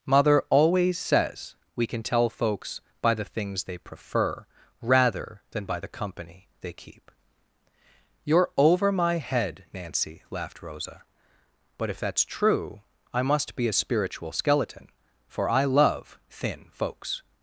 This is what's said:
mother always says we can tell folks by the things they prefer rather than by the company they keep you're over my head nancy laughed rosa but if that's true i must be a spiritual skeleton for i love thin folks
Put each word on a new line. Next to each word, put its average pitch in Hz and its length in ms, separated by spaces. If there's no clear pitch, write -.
mother 143 440
always 175 480
says - 580
we 120 100
can 113 160
tell 120 280
folks - 520
by 117 120
the 110 120
things 98 380
they 90 140
prefer - 680
rather 113 600
than 101 140
by 90 140
the - 80
company 90 640
they 87 120
keep - 380
you're 165 340
over 180 340
my 175 260
head 113 560
nancy 82 560
laughed 87 320
rosa 80 420
but 110 120
if 98 100
that's - 240
true 110 580
i 123 80
must 139 340
be 120 120
a 104 60
spiritual 95 580
skeleton - 580
for 98 220
i 131 160
love 131 640
thin 85 420
folks - 520